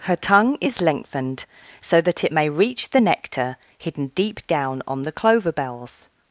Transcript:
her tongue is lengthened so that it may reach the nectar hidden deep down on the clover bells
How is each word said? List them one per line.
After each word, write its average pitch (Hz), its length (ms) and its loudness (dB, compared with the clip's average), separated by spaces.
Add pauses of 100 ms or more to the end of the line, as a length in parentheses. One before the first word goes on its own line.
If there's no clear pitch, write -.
her 185 100 0
tongue 214 440 4
is - 220 -4
lengthened 131 640 -2 (340)
so 170 220 2
that 165 220 -2
it 165 100 -2
may 156 160 2
reach 196 440 0
the 262 100 4
nectar 139 580 0 (220)
hidden 147 300 -6
deep 202 380 -4
down 135 400 -2
on 135 160 -4
the 156 100 -4
clover 220 400 2
bells 123 580 -8 (200)